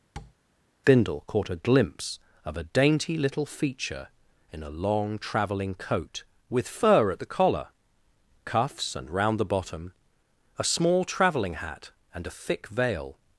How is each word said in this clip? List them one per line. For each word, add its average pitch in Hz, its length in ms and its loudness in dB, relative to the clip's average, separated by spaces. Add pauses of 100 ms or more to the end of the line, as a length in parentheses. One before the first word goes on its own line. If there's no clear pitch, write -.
(840)
Bindle 101 400 6
caught 104 240 -2
a 92 60 -4
glimpse 113 640 0 (240)
of 78 140 -6
a 82 80 -6
dainty 151 520 2
little 143 280 -2
feature - 640 -6 (420)
in 78 120 -10
a 73 60 -10
long 104 480 -2
travelling 98 580 -2
coat - 480 -4 (260)
with 123 180 0
fur 165 420 4
at 85 100 -4
the - 60 -8
collar, 123 420 0 (760)
cuffs - 520 -2
and 65 140 -10
round 104 300 2
the 101 140 0
bottom, 90 400 -4 (640)
a 110 60 -2
small 175 420 2
travelling 143 480 2
hat 80 380 -10 (220)
and 85 120 -8
a 82 100 -10
thick - 320 -6
veil. 101 520 -4 (180)